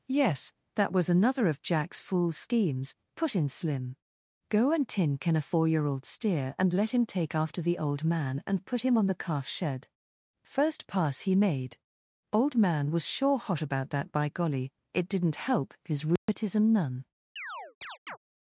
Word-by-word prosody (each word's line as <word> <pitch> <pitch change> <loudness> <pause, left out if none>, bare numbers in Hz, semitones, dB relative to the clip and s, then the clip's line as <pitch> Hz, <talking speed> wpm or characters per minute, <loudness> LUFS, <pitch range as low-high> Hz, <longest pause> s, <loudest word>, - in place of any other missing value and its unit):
"Yes, 260 - +1 0.2
that 205 -2 +2
was 180 -2 +2
another 220 +6 +4
of 155 -3 -1
Jack's 160 -1 -1
fool 175 -2 0
schemes," 155 - -1 0.2
put 325 -8 -1
in 160 -6 +2
Slim. 135 -4 -4 0.5
"Go 225 +7 +4
and 305 -5 +2
tin 155 -11 0
can 165 +1 +1
a 155 - +2
four 160 +2 +1
year 160 -2 +2
old 135 -2 -2
steer 150 - -2
and 185 -1 +3
let 210 +4 +2
him 245 -1 +3
take 170 -7 -3
after 160 +3 -1
the 175 +1 +1
Old 145 -1 -2
Man 150 -5 -1
and 195 -1 -1
put 245 0 -2
him 250 -1 +3
on 210 -3 +4
the 190 - 0
calf 150 -7 -4
shed, 140 -6 -3 0.5
first 300 +3 -1
pass 160 -9 0
he 190 -1 +1
made. 140 -12 +1 0.6
Old 255 +6 +3
Man 170 -10 +3
was 165 +1 0
sure 275 0 +2
hot 190 - -3
about 135 -2 -3
that 140 0 -3
by 150 0 0
golly, 140 -5 -2 0.2
it 180 -1 0
didn't 180 -6 0
help 255 - -1
his 150 -4 -2
rheumatism 215 +6 +2
none." 135 - 0
170 Hz, 175 wpm, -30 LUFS, 145-210 Hz, 0.6 s, another